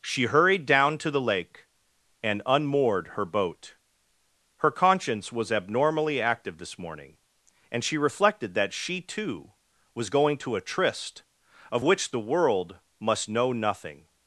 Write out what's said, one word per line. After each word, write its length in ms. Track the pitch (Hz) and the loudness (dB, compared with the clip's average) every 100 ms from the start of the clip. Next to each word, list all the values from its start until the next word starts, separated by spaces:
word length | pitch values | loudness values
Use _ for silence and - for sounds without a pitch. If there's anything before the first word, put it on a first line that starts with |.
She 220 | - - | -6 -2
hurried 400 | 117 147 180 196 | 2 4 4 2
down 320 | 135 139 143 156 | 4 6 6 2
to 120 | 160 | -2
the 100 | 143 | 0
lake 440 | 120 98 82 - _ _ _ _ _ _ | 2 0 -2 -16 _ _ _ _ _ _
and 180 | 110 104 | -4 -2
unmoored 640 | - 139 147 143 123 95 80 | 2 2 2 2 2 0 -4
her 160 | - | -6
boat. 500 | 95 104 90 78 - - _ _ _ _ _ _ _ _ | -2 0 -2 -4 -20 -20 _ _ _ _ _ _ _ _
Her 140 | 156 | -2
conscience 600 | - 185 185 - 107 - | 4 4 4 0 -4 -4
was 200 | 120 113 | -6 0
abnormally 720 | 110 92 117 151 156 156 135 | -2 0 0 2 2 -2 0
active 360 | 117 117 98 82 | 0 0 -4 -12
this 200 | 87 - | -14 -12
morning, 400 | 85 76 69 _ _ _ _ _ _ | -12 -12 -16 _ _ _ _ _ _
and 120 | 120 | -4
she 140 | - 156 | -2 0
reflected 560 | 147 - 208 208 107 | 0 2 2 2 -4
that 200 | 95 98 | 0 -2
she 280 | - - 180 | -2 -8 -8
too 500 | - - 208 92 - _ _ _ _ | -8 -8 -6 -8 -12 _ _ _ _
was 140 | - 110 | -8 0
going 300 | 143 147 147 | 2 2 0
to 180 | - 101 | -4 -4
a 40 | |
tryst 600 | - - 165 - - - _ _ _ - - | -4 0 0 0 -14 -16 _ _ _ -20 -6
of 120 | 120 | -2
which 280 | 139 190 - | 2 2 0
the 100 | 123 | -6
world 580 | 107 165 156 98 87 95 _ _ | -2 0 2 0 -4 -14 _ _
must 300 | 110 107 - | -2 -2 0
know 220 | 113 127 | 0 0
nothing. 560 | 120 107 98 85 73 _ _ | 0 -2 -4 -10 -16 _ _